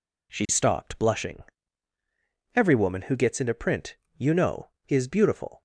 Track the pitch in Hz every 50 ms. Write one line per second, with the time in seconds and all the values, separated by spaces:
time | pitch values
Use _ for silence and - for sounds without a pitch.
0 | _ _ _ _ _ _ - - 107 101 - - - 120 92 - - _ - -
1 | 110 110 107 - - 92 - - - - _ _ _ _ _ _ _ _ _ _
2 | _ _ _ _ _ _ _ _ _ _ _ 240 190 180 143 113 101 90 90 95
3 | 95 - 135 123 127 117 - - 135 120 113 _ - 190 147 92 - - - _
4 | _ _ _ _ 117 143 160 180 165 95 64 - - _ _ _ _ _ 147 135
5 | 127 127 - 202 220 156 - - - - - -